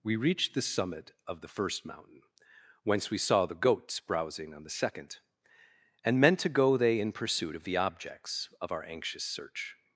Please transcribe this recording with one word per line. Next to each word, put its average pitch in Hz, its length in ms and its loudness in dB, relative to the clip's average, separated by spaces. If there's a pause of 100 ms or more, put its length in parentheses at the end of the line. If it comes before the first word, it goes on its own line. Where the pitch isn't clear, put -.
We 107 120 0
reached 151 380 0
the 135 80 0
summit 87 500 -4 (160)
of 85 140 -8
the 80 60 -14
first - 380 -4
mountain, - 360 -16 (640)
whence 104 280 0
we 107 60 0
saw 95 280 4
the 85 100 -8
goats - 440 2
browsing 80 540 -4
on 76 100 -16
the 78 60 -14
second, - 500 -6 (840)
and 123 160 4
meant 165 200 8
to 180 100 -2
go 135 280 4
they 117 220 4
in 107 120 0
pursuit 87 440 -4
of 80 80 -12
the 90 140 -2
objects - 840 -4
of - 120 -6
our 82 120 -4
anxious - 400 -8
search. - 520 -10 (200)